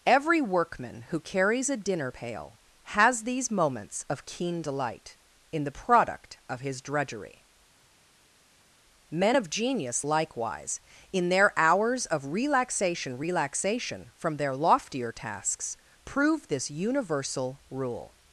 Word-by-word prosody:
Every 320 +5 +6
workman 165 - -2
who 165 - -2
carries 205 - +2
a 275 - -1
dinner 185 -10 -2
pail 120 -3 -11 0.2
has 220 +2 +5
these 250 -1 -1
moments 145 - -1
of - - -5
keen 175 -2 -5
delight 140 -2 -6 0.3
in 160 -2 -3
the 145 - -5
product 235 - +3
of 130 -1 -7
his 135 -2 -6
drudgery. 145 0 -5 1.7
Men 195 - +4
of 265 - +3
genius, 200 - -1
likewise, 155 -5 -2 0.3
in 180 -2 0
their 195 0 +6
hours 220 +10 +5
of 150 -4 -2
relaxation 195 - 0
relaxation 170 - -2
from 165 -3 -3
their 145 -3 -1
loftier 140 - +2
tasks, - - -4 0.3
prove 295 +3 +1
this 145 -5 -2
universal 145 - -3
rule. 130 -2 -7
170 Hz, 120 wpm, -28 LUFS, 140-225 Hz, 1.7 s, Every